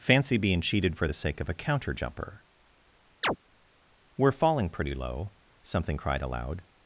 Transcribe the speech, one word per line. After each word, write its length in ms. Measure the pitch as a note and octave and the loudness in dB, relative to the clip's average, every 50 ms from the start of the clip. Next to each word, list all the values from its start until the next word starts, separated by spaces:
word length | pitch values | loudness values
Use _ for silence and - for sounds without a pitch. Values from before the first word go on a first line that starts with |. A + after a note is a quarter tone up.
Fancy 380 | - - B2+ C3+ C3+ - B2+ A2 | 6 6 4 6 6 4 2 2
being 220 | G2 G2+ F#2 F2 | 4 4 2 2
cheated 340 | - - - G#2 F#2 F2+ D#2 | 2 2 2 2 2 2 0
for 160 | - F2 | 0 -2
the 60 | D2+ | 0
sake 280 | D2 - - D#2 D2+ - | 0 0 -2 -2 -2 -2
of 80 | F2 F2 | -4 -6
a 60 | F2 | -6
counter 400 | - - - D3 C3+ - - C2+ | -6 -2 -2 -2 -2 -2 -4 -4
jumper! 500 | - - B1 - - - - - - _ _ _ _ _ _ _ _ _ _ _ _ _ _ _ _ - - E4 _ _ _ _ _ _ _ _ _ _ _ _ _ _ _ _ | -4 -4 -6 -6 -8 -10 -10 -12 -18 _ _ _ _ _ _ _ _ _ _ _ _ _ _ _ _ -4 -4 -4 _ _ _ _ _ _ _ _ _ _ _ _ _ _ _ _
We're 160 | - C3+ C#3 C3 | 4 4 4 4
falling 360 | - D#3+ D#3+ D#3+ C#3 G2 E2+ | 4 2 2 2 2 -2 -2
pretty 240 | - - D#2+ C#2+ C#2 | -2 -4 -4 -4 -4
low." 380 | B1+ B1+ B1 A#1+ C2+ F#2 G2+ - _ _ _ _ _ _ | -4 -4 -6 -6 -6 -8 -10 -12 _ _ _ _ _ _
Something 320 | - - F#2+ E2+ - D2+ | -4 -2 -2 -2 -2 -4
cried 260 | - - D2+ C#2 - | -4 -2 -2 -2 -2
aloud 420 | C#2 B1+ B1+ A#1+ A#1 B1+ D#2+ F#2 - _ _ _ _ | -2 -4 -4 -4 -4 -6 -8 -8 -10 _ _ _ _